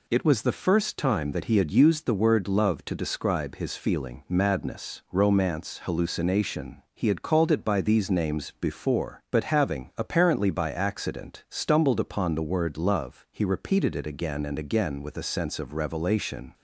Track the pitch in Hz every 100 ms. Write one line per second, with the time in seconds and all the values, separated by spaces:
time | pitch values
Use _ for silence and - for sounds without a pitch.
0 | _ 123 156 120 127 - - 208 - -
1 | 139 98 73 85 82 107 82 101 151 156
2 | - 98 113 113 101 98 104 80 - 90
3 | 92 - 107 87 73 - 82 - - 82
4 | 65 64 - 90 101 95 - - - -
5 | _ 90 104 98 92 80 - - - 85
6 | 85 - 87 98 101 80 65 67 _ _
7 | 110 98 - 156 160 135 107 101 90 110
8 | 92 90 80 76 - _ 80 - 135 117
9 | 62 - _ 117 - 151 120 73 64 -
10 | 110 165 175 147 101 82 80 64 98 -
11 | - 64 53 - _ - - 156 143 110
12 | - - 90 80 78 90 85 76 90 92
13 | 67 - _ - 98 95 - 196 131 78
14 | 71 73 82 71 73 73 76 110 87 71
15 | 71 80 - - 80 - 69 76 76 80
16 | 87 107 - 60 65 -